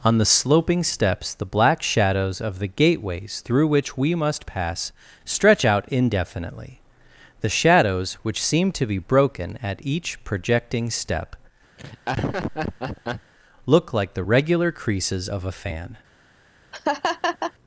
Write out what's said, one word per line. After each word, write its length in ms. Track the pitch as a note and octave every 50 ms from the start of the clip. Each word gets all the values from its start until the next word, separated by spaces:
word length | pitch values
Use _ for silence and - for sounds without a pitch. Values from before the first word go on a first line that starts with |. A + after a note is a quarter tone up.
| -
On 140 | A2+ A#2
the 80 | A2+ A2
sloping 560 | - - - - B2 D3 E3 D#3+ - F3 F3+
steps 540 | E3 - - - A2+ F#2+ F2+ - - - -
the 100 | - G2
black 380 | F#2 - G#2 A2+ C3+ E3 - -
shadows 580 | - - - G2+ F#2+ F#2+ G2 F#2+ F#2+ F#2+ -
of 160 | A2+ A2 F#2
the 100 | F#2 G2+
gateways 760 | F#2 - - D3 E3+ E3+ - A2 F#2+ F2 F2 G2+ G2+ - - -
through 220 | - A#2 C3+ D#3
which 300 | D#3 D3 C#3+ C#3 - -
we 180 | B2+ C3+ D#3 F3
must 320 | E3+ D3+ D3+ D3 - -
pass 440 | - - G2 F2 E2+ F2 - - - - _ - - - _ _
stretch 400 | - - - - G#3 G#3+ -
out 240 | - A2+ G#2 G2+ - -
indefinitely; 880 | C#3 B2+ B2+ A#2+ G#2 F#2+ E2+ - - - E2+ F#2 - A2+ - - - _ _ _ _ _ _ _ _ - - - _ -
the 80 | - G#2+
shadows, 640 | - - - D#3+ F3 F3+ B2+ G2+ F#2 F#2 F#2+ - - -
which 200 | - A2+ G#2+ -
seem 300 | - - D3 D#3+ F#3 G3
to 140 | - - C3+
be 120 | G#2 G2+ F#2+
broken 600 | E2+ - B2+ C3+ C#3+ C3+ - - F2 F2 F#2+ -
at 240 | A2 G2+ F#2+ - -
each 380 | C#3 C#3 E3+ - - - - -
projecting 680 | - G#2 F#2+ - - A#2+ A#2 - - - A#2 A#2 A#2
step, 460 | - - - - F#2 D#2+ F2 - - - - - _ _ _ _ _ - - - - _ _ A#2+ C3 - - C3 - F#3 - - - D3+ D#3 - - - B2 B2+ G#2 - _ A#2 B2 - _ _ _ _ _ _ _ _ -
look 260 | A#2+ C#3+ E3+ - -
like 220 | - G#2+ G2 F#2+ _
the 100 | F#2+
regular 520 | F2+ F#2 A2+ C3 D3+ D#3 E3+ E3+ F3 E3+
creases 560 | E3 - - A#2+ G#2 F#2+ - - G2 F#2 F2+
of 180 | G#2 G2+ F#2+ F2
a 80 | F#2+
fan. 460 | - - - F#2 D#2+ D#2+ E2+ - G#2+ - _ _ _ _ _ _ _ _ _ _ _ _ _ _ - - _ D#4 D4 D4 - E4+ - - - E4+ E4+ _ - E4+ _ _ _